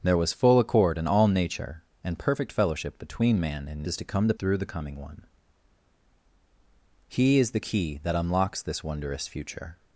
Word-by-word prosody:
There 90 -1 +4
was 85 0 +1
full 125 0 +6
accord 105 -8 +3
in 80 0 -3
all 105 +2 +5
nature, 85 -4 -2 0.2
and 85 -2 -5
perfect 140 0 -2
fellowship 95 -7 -1
between 115 -3 0
man 75 -4 -4
and 75 0 -9
is - - -2
to - - -8
come 100 +3 0
to 110 - +3
through 95 0 -1
the 100 - -5
coming 75 -5 -9
One. 70 +1 -15 1.8
He 135 +2 +4
is 125 -2 +2
the 110 - -1
key 85 -11 -3
that 85 0 -1
unlocks 90 +3 0
this - - -6
wondrous 75 -3 -6
future. 85 +1 -11
90 Hz, 180 wpm, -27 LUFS, 80-110 Hz, 1.8 s, full